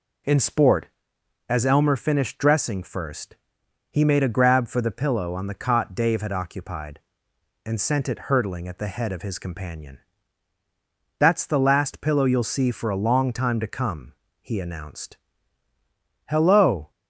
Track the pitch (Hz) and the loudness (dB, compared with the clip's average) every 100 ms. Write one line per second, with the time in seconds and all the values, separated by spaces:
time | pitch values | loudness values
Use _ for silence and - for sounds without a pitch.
0 | _ _ - 147 - - 143 87 - _ | _ _ 0 2 2 4 6 4 0 _
1 | _ _ _ _ - 123 127 139 147 135 | _ _ _ _ -2 0 4 4 4 2
2 | - 147 131 - 143 151 - 98 - 95 | 0 0 -2 0 2 2 0 -6 -6 -8
3 | 80 - - - _ _ _ _ _ 143 | -8 -10 -14 -18 _ _ _ _ _ 0
4 | 151 143 135 113 123 127 120 127 110 - | 2 2 2 2 4 4 0 -2 -4 -2
5 | 147 117 87 90 98 101 127 120 95 92 | -2 -2 -2 -4 -6 -6 0 0 0 -2
6 | 117 110 104 95 90 92 - 85 76 73 | -2 0 -2 -4 -6 -10 -10 -10 -10 -14
7 | _ _ _ _ _ _ - 113 - 147 | _ _ _ _ _ _ -6 -4 -2 -2
8 | 135 123 - 131 104 87 90 87 104 113 | -2 -6 0 0 0 -6 -8 -6 -8 -4
9 | 113 92 104 92 92 85 92 82 71 67 | -4 -4 -6 -8 -8 -8 -8 -10 -14 -18
10 | _ _ _ _ _ _ _ _ _ _ | _ _ _ _ _ _ _ _ _ _
11 | _ _ 147 170 - 143 135 139 143 - | _ _ 2 2 -2 2 4 2 0 -4
12 | 156 147 135 127 117 - 127 117 113 98 | -2 2 2 2 0 0 -2 0 -4 -2
13 | 107 127 131 117 127 117 104 - 123 80 | 0 2 0 -2 -2 -2 -4 -4 -4 -4
14 | 64 _ _ _ - 110 87 82 76 - | -12 _ _ _ -6 -4 -4 -8 -10 -12
15 | - - _ _ _ _ _ _ _ _ | -14 -16 _ _ _ _ _ _ _ _
16 | _ _ - 156 165 208 156 87 76 _ | _ _ -4 2 4 4 4 0 -8 _